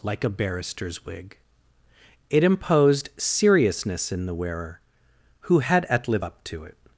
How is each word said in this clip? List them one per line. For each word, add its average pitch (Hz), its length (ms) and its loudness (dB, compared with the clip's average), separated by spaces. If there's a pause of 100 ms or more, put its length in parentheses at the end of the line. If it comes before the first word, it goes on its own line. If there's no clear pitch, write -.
Like 104 200 -4
a 120 60 0
barrister's 92 760 -6
wig 90 320 -14 (920)
it 151 140 4
imposed 151 720 4
seriousness 117 920 2
in 90 160 -4
the 90 80 -4
wearer, 85 460 -8 (640)
who 175 180 4
had 170 300 2
at 123 180 0
live 104 180 0
up - 220 -12
to 80 180 -12
it. - 140 -20 (200)